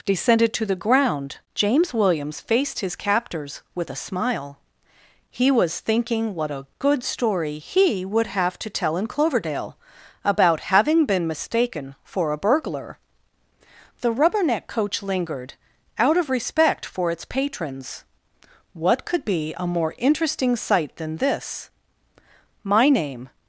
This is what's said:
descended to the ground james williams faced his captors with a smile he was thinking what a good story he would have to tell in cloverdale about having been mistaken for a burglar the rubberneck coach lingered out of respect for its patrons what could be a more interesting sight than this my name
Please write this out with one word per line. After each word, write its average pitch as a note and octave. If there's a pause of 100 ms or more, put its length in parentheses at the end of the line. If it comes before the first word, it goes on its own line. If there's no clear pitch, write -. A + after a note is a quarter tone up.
descended A3
to A3
the G3
ground F#3 (160)
james B3+
williams E3
faced C4
his F#3
captors E3+ (140)
with E3+
a C3+
smile F3+ (720)
he C4
was G3+
thinking A3+
what D#3
a C#3 (140)
good C#4+
story E3
he A3
would G#3+
have F3+
to A3
tell E3
in G#3
cloverdale E3+ (480)
about F3+
having C4+
been F3+
mistaken D#3+
for D#3+
a D3+
burglar D#3 (1040)
the A#3
rubberneck D4
coach G#3
lingered D#3+ (440)
out D4
of D4+
respect C4
for F3
its -
patrons D#3+ (680)
what F3
could D#4
be D#3
a F3
more E3
interesting C4
sight F3+
than D#3
this - (960)
my G#3+
name C#3+ (180)